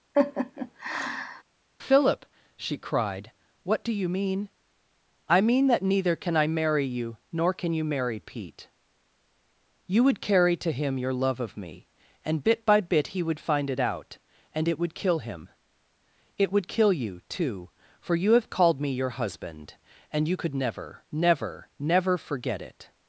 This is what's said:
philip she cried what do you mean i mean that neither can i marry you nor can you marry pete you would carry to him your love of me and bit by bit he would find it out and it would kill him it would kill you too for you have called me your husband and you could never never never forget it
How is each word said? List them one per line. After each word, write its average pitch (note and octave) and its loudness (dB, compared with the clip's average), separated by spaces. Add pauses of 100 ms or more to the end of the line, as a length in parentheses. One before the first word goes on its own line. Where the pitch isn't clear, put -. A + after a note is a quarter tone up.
(1800)
philip C4 4 (280)
she - -6
cried G#2 -2 (320)
what G3 -2
do A#3 -2
you G3+ -2
mean F#3+ -4 (760)
i F#3 6
mean B3 4
that C4 4
neither F#3+ 2
can E3 -2
i D3+ 4
marry D#3 0
you A#2+ -4 (140)
nor E3+ 0
can E3+ -2
you D#3+ -2
marry C3 -2
pete - -12 (1160)
you G#3 4
would C4 2
carry F3+ 4
to E3+ -2
him C3+ -2
your B2+ -2
love B2+ 0
of A#2 -6
me F2 -12 (360)
and D#3 -2
bit A3+ 0
by G#3 6
bit E3+ -2
he F3+ -2
would D#3+ -2
find C#3+ -2
it C3+ -4
out G2 -4 (340)
and D#3+ 0
it E3 -2
would E3 -4
kill F3 0
him F#2+ -10 (880)
it F#3 0
would G3 2
kill G#3+ 2
you G#2+ -4
too G#2 -4 (300)
for F3 -2
you F#3+ 2
have A#3 4
called E3+ 4
me C#3+ -2
your B2+ -2
husband F2+ -6 (340)
and D3+ 0
you F3+ 0
could D#3+ -4
never G2 -6
never D3 0
never F3+ 2
forget A#2+ -4
it - -16 (200)